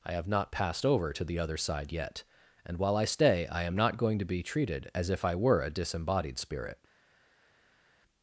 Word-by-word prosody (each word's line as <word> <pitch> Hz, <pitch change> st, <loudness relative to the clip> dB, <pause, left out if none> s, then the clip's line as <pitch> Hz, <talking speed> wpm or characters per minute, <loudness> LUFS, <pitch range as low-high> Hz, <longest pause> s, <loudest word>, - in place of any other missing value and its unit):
I 90 Hz, -, -6 dB
have 85 Hz, +1 st, -4 dB
not 100 Hz, -1 st, 0 dB
passed -, -, -1 dB
over -, -, +3 dB
to -, -, -4 dB
the 85 Hz, +1 st, -4 dB
other 80 Hz, -2 st, -3 dB
side 70 Hz, -1 st, -1 dB
yet, -, -, -6 dB, 0.4 s
and 85 Hz, 0 st, -7 dB
while 100 Hz, +2 st, +2 dB
I 105 Hz, -, +3 dB
stay 110 Hz, -, +5 dB
I 85 Hz, 0 st, -3 dB
am 85 Hz, +1 st, -3 dB
not 115 Hz, +3 st, +3 dB
going 110 Hz, -3 st, +2 dB
to 100 Hz, -, -2 dB
be 90 Hz, -1 st, -3 dB
treated 135 Hz, -, -3 dB
as 90 Hz, +1 st, -2 dB
if 95 Hz, -, -2 dB
I 90 Hz, -2 st, +1 dB
were 125 Hz, +7 st, +5 dB
a -, -, -3 dB
disembodied 85 Hz, -4 st, -2 dB
spirit. -, -, -5 dB
90 Hz, 205 wpm, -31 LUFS, 85-100 Hz, 0.4 s, stay